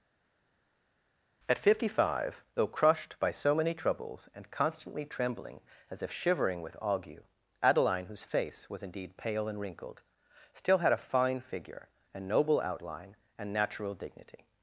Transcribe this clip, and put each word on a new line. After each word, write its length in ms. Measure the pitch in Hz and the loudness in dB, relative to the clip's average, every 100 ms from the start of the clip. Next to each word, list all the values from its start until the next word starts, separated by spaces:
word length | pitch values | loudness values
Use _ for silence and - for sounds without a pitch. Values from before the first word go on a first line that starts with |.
| _ _ _ _ _ _ _ _ _ _ _ _ _ _ - | _ _ _ _ _ _ _ _ _ _ _ _ _ _ 0
At 100 | 127 | 4
fifty 300 | 202 214 175 | 4 4 2
five, 560 | - 92 67 52 - _ | 4 2 2 -2 -6 _
though 140 | - 107 | 0 0
crushed 520 | - 156 160 - - | 6 4 4 -4 -2
by 120 | 92 | -2
so 240 | - 147 | 2 2
many 180 | 156 165 | 2 0
troubles, 560 | 165 107 90 - 64 - | 0 0 0 -4 -10 -12
and 160 | 104 101 | -16 -14
constantly 540 | - 147 - - 156 | 0 0 0 -8 -8
trembling 560 | 147 - 123 113 58 62 _ - _ | -8 -2 -2 -2 -10 -14 _ -20 _
as 140 | 98 | -6
if 80 | 95 | -6
shivering 500 | - 170 170 104 90 | 0 0 2 2 0
with 160 | 80 - | -6 -4
ague, 400 | 107 95 87 80 - _ _ _ | -2 0 -2 -16 -18 _ _ _
Adeline, 420 | 127 151 123 92 | 4 6 4 0
whose 180 | 92 104 | -4 -12
face 460 | - 147 82 - - | -4 -2 -2 -8 -10
was 160 | 98 | -8
indeed 320 | 95 98 90 - | -8 -8 -8 -6
pale 320 | 117 107 107 | -4 -2 -2
and 100 | 104 | -4
wrinkled, 440 | 101 85 60 - _ _ _ - - | -6 -8 -12 -14 _ _ _ -20 -20
still 260 | - - 190 | -4 2 4
had 140 | 165 | 6
a 160 | 113 - | 4 2
fine 320 | 127 127 131 | 2 2 0
figure, 480 | - 90 - - - _ _ | -4 -8 -8 -14 -16 _ _
a 60 | 98 | -8
noble 420 | 95 113 151 151 | 0 2 4 2
outline, 540 | 90 85 85 78 95 104 _ - | 0 -4 -8 -10 -12 -20 _ -10
and 140 | 104 | -4
natural 420 | 104 104 - 104 | 0 0 -2 -6
dignity. 540 | 95 85 - - - _ _ | -6 -10 -12 -20 -20 _ _